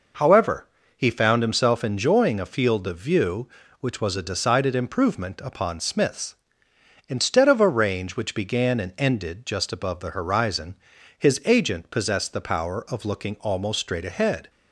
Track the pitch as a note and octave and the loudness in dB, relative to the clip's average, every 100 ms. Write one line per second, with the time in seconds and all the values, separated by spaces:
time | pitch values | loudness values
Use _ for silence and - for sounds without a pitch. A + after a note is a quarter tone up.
0 | _ - D3+ G3+ G#3 - _ _ _ _ | _ 0 6 6 4 -6 _ _ _ _
1 | B2+ - A2 A#2+ A#2 - B2 A#2 A2+ G2+ | -2 4 4 4 2 2 2 2 -2 -2
2 | B2 A3 A3 G#2 F2+ - B2 A2 F#2+ E2+ | 2 4 2 0 -4 0 2 2 -2 -8
3 | A#2 F3+ F#2 F#2 B2 - _ _ B2+ - | 0 2 2 -2 -10 -18 _ _ -8 -2
4 | G#2+ F#2 F2 F#2 A#2+ B2 C3+ B2+ B2+ - | -2 -2 -4 -2 2 2 2 -2 -2 0
5 | C4 B2+ F#2 - B2+ - F2+ E2+ - - | 0 0 -8 -8 -12 -6 -6 -4 -6 -2
6 | F#3 - - _ _ _ _ _ _ _ | -2 -4 -12 _ _ _ _ _ _ _
7 | _ B2+ - B3+ C4+ A#3 G3+ A#2 G#2 F#2 | _ -6 2 4 6 6 4 4 2 0
8 | F#2 - A2 - F#2 B2 B2 B2 F#2 - | -6 -6 -6 -4 -2 0 2 0 -4 -2
9 | C#3 A#2 F2 F2 - G2+ - F2+ F#2+ F2 | 0 0 -4 -8 -6 -4 -4 -4 -6 -6
10 | E2+ F#2 E2+ G2+ A2+ F2+ D#2+ - _ - | -6 -6 0 0 0 -4 -10 -16 _ -20
11 | - _ D3 C3+ - A#3+ E3 E2+ - A#2+ | -20 _ 2 4 4 2 2 -6 -4 -2
12 | G#2 G2 - - - F2 E2+ F#2+ - B2 | 0 -2 -2 -8 -2 -2 -2 -6 -6 -6
13 | G#2 G2 G#2 G#2 A2 F#2 G#2 G#2+ - E2+ | -4 -4 -6 -6 -4 -2 -2 -4 -4 -6
14 | F2+ - A3 A2 - _ _ | -6 -2 -2 -2 -10 _ _